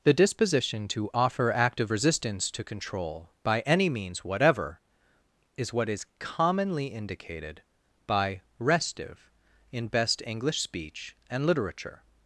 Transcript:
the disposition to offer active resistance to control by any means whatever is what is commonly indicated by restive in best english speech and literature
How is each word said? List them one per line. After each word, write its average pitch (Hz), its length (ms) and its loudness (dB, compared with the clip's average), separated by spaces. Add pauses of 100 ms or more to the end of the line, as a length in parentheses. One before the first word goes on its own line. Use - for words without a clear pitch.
the 147 100 8
disposition 143 760 2
to 104 240 -2
offer 123 380 2
active 120 420 2
resistance 110 600 0
to - 120 -10
control 87 680 -8 (120)
by 113 240 0
any 175 240 4
means 98 340 -6
whatever 98 560 2 (760)
is 120 180 -6
what 113 140 0
is 104 180 -4 (140)
commonly 175 640 0
indicated 87 760 -8 (440)
by 98 360 0 (180)
restive - 720 -2 (400)
in 117 160 -6
best 113 360 2
english 117 360 -4
speech - 580 -8 (140)
and 135 160 0
literature 123 560 -2 (220)